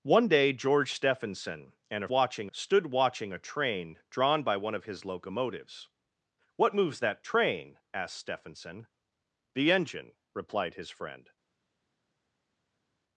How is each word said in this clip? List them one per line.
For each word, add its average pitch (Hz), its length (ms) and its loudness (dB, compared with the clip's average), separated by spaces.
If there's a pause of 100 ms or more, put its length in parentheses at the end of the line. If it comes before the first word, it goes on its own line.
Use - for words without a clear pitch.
One 214 240 6
day 143 240 6
George 135 420 2
Stephenson 92 800 -4 (180)
and 107 120 -4
a 95 60 -6
watching 123 420 0
stood 185 400 2
watching 123 420 0
a 87 60 -8
train 98 580 -4 (140)
drawn 143 320 2
by 110 120 2
one 104 200 -4
of 95 100 -6
his 95 200 -10
locomotives. 95 840 -8 (680)
"What 196 200 2
moves 180 240 0
that 107 240 -2
train?" 95 560 -2 (120)
asked 92 260 -6
Stephenson. 87 680 -12 (720)
"The 143 160 2
engine," 104 420 -2 (220)
replied 92 400 -4
his 87 160 -12
friend. 67 400 -12 (1900)